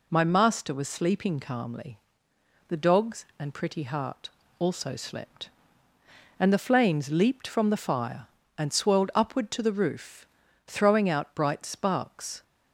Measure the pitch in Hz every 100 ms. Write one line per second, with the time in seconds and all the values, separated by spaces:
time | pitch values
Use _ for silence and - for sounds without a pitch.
0 | _ 165 165 185 226 - - 139 143 -
1 | 170 202 202 147 - 120 120 117 135 107
2 | _ _ _ _ _ _ _ 165 170 185
3 | 226 - - - 147 - 170 - 131 151
4 | 131 - - _ _ _ 175 180 135 127
5 | - 110 - _ - _ _ _ _ _
6 | _ - _ _ 190 196 - 254 226 151
7 | 135 156 220 262 - - 214 208 - 131
8 | 120 127 120 _ _ - 147 - 208 196
9 | 190 - 220 269 214 - 220 202 175 -
10 | - - - _ _ _ - - 208 214
11 | 196 147 - - 147 - - - 196 180
12 | - - - - _ _ _